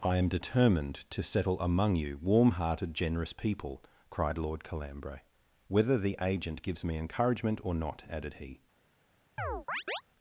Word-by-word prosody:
'I 90 0 +3
am 90 0 +4
determined 90 - +3 0.2
to - - -2
settle 90 0 +3
among 90 +3 +3
you, 75 -4 -3
warm 115 +6 +7
hearted, 80 -1 -2
generous 80 -1 -1
people!' 95 - -4 0.3
cried 80 +2 -1
Lord 80 0 -4
Colambre, 70 -3 -9 0.5
'whether 110 +7 +4
the 100 -3 -1
agent 90 -4 -2
gives 90 -4 -5
me 85 -3 -2
encouragement 110 +6 0
or 90 -2 -2
not,' 80 -3 -5
added - - -7
he. 65 -1 -14
90 Hz, 140 wpm, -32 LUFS, 80-100 Hz, 0.5 s, warm